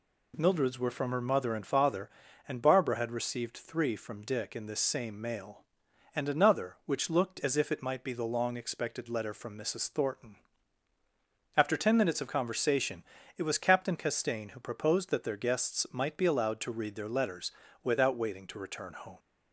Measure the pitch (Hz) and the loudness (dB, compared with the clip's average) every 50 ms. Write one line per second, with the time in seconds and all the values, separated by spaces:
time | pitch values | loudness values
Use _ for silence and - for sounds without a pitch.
0 | _ _ _ _ _ _ - 117 156 185 190 165 139 127 127 123 123 123 - - | _ _ _ _ _ _ -6 2 2 2 4 4 0 0 0 -2 -4 -4 -2 -2
1 | 135 123 127 123 120 123 135 139 127 120 113 107 98 - - 139 143 143 110 95 | -4 -2 -2 -2 0 2 2 2 2 0 -4 -4 -2 0 2 4 4 4 2 -2
2 | 101 - - - - - - - _ - 131 120 120 147 175 190 160 135 117 104 | -8 -10 -14 -20 -20 -20 -20 -20 _ -8 -8 4 6 8 8 8 6 4 2 0
3 | 120 113 120 117 - - - 123 117 113 - - - - - 165 160 131 107 98 | 0 -2 -2 -6 -4 -4 -4 -4 -4 -4 -6 -16 -18 -6 -2 0 0 0 0 -2
4 | - - 110 104 107 110 131 120 104 - - 120 107 107 107 - - - - 139 | -6 -10 -10 -10 -4 -2 -2 -2 -2 -4 -8 -8 -8 -6 -4 -2 -2 -2 -2 -2
5 | 120 113 104 104 110 117 117 101 95 101 104 - _ _ _ _ _ _ _ _ | -4 -6 -6 -6 -4 -4 -4 -4 -6 -12 -16 -20 _ _ _ _ _ _ _ _
6 | _ - _ 156 143 143 143 151 190 220 185 120 92 92 - _ _ - 143 135 | _ -8 _ -4 -4 -2 2 6 6 6 6 4 -2 -8 -10 _ _ -4 -2 -2
7 | - - 160 170 190 185 _ - - 131 123 147 147 - 156 - 131 131 131 127 | -2 2 2 2 2 2 _ -4 -4 0 0 0 0 0 -2 -2 -2 -6 -6 -4
8 | _ 135 123 120 117 113 120 117 120 120 120 120 - - - - 123 117 - - | _ -8 -4 -4 -4 -2 0 0 0 0 -2 -6 -8 -8 -4 -4 -4 -4 -4 -8
9 | - 113 117 113 110 107 104 - - 113 104 107 104 - - 113 - - _ - | -6 -2 -2 -2 -2 -2 -6 -6 -10 -10 -10 -8 -8 -8 -6 -6 -6 -2 _ 0
10 | 139 135 127 _ - 113 101 - _ _ _ _ _ _ _ _ _ _ _ _ | 0 0 0 _ -16 -20 -20 -20 _ _ _ _ _ _ _ _ _ _ _ _
11 | _ _ _ _ _ _ _ _ _ _ _ 156 143 - 160 143 - 214 226 226 | _ _ _ _ _ _ _ _ _ _ _ 4 6 6 2 2 4 4 6 6
12 | 214 175 151 - 139 123 - 143 123 117 113 - - 156 143 139 - - - 85 | 4 2 2 -2 -4 -2 -2 -2 -2 -2 -4 0 2 2 2 2 0 -4 -8 -10
13 | - _ - - - - - - 175 156 143 - - - 185 185 - - 170 - | -14 _ -20 -20 -20 -20 -8 -4 -2 -2 -2 0 4 4 4 4 4 -4 -6 -2
14 | - 151 - - - 143 120 107 107 104 - 123 - - 117 - - 156 165 196 | -2 -2 -2 0 -2 -2 -4 -4 -6 -12 -14 -12 -10 -10 -8 0 2 2 2 2
15 | 180 - 151 120 - 120 104 101 123 120 123 123 - - - - - - - 123 | 2 0 -2 -2 -2 -4 -4 -2 0 0 0 0 -2 -4 -4 -6 -6 -4 -2 -2
16 | 135 156 - - 185 175 151 127 113 110 110 110 - 127 113 113 110 107 101 107 | -2 -2 0 2 2 2 4 4 2 0 0 -2 -6 -6 -4 -4 -4 -4 -4 -6
17 | 104 107 117 131 131 101 90 90 - - _ - - - - _ _ 127 120 120 | -6 -2 0 0 0 -2 -4 -8 -10 -12 _ -12 -20 -20 -20 _ _ 0 4 4
18 | 131 135 127 117 113 110 92 95 95 90 - 107 98 - - - 101 90 82 - | 4 2 4 0 -2 -2 -2 -6 -12 -12 -10 -10 -8 -8 -8 -10 -10 -10 -10 -12
19 | - - 92 - _ _ _ _ _ _ | -14 -14 -16 -18 _ _ _ _ _ _